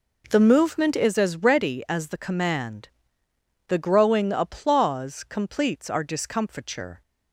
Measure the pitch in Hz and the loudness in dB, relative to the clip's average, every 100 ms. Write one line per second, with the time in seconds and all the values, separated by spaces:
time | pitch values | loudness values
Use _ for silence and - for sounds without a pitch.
0 | _ _ - 208 220 269 320 - 311 - | _ _ 0 4 8 6 4 0 0 2
1 | 220 208 190 165 220 294 170 127 - 170 | 0 2 -2 2 2 2 0 -6 -6 -6
2 | 156 - - 180 180 151 117 104 - _ | -6 -10 -6 -2 -2 -2 -6 -10 -18 _
3 | _ _ _ _ _ _ _ 180 175 196 | _ _ _ _ _ _ _ -2 2 4
4 | 214 220 202 - 175 - 294 285 185 131 | 4 2 0 -2 -4 -4 0 2 2 -2
5 | 135 - - 208 202 - 285 151 - 147 | -8 -12 -10 -6 -6 -2 -4 -4 -6 -6
6 | 151 156 - 233 214 - - - 90 87 | -4 -8 -6 -6 -6 -8 -12 -10 -12 -14
7 | _ _ _ | _ _ _